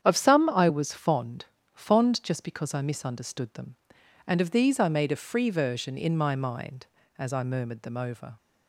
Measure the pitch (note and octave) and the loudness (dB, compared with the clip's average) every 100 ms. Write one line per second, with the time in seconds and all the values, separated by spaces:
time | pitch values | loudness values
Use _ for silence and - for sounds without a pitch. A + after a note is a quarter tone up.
0 | G3+ F3+ - D4 D#4+ G3 F3 D3 C#3+ - | 4 4 6 6 6 4 4 4 -4 -2
1 | - C#3+ A#2 A#2+ - _ _ - - G#3+ | 0 0 -2 -12 -16 _ _ -20 4 4
2 | A#3+ A#3 - E3+ - - D3+ C#3+ C#3+ C#3 | 6 2 -4 -6 -6 -8 -6 -4 -4 -4
3 | C3 A#2+ B2 - A#2+ - B2 B2 _ _ | -6 -8 -10 -8 -8 -10 -16 -16 _ _
4 | _ _ - F3 F3 A#3 C4 C4+ F#3 D3+ | _ _ -2 0 2 2 2 2 2 2
5 | D3 C#3+ - A#3+ B3 F3 C3 A#2+ - C3 | 0 -2 -2 -2 0 0 -2 -2 -8 -4
6 | D#3+ D#3+ D3 C3+ C3 A#2+ - C3 - _ | -2 0 0 0 -4 -6 -10 -14 -18 _
7 | _ - C3 C3+ B2+ B2+ A#2 A2+ A#2+ A#2+ | _ -10 -6 -4 -2 -4 -4 -8 -8 -6
8 | B2 A#2+ B2 A2 _ _ | -6 -8 -14 -18 _ _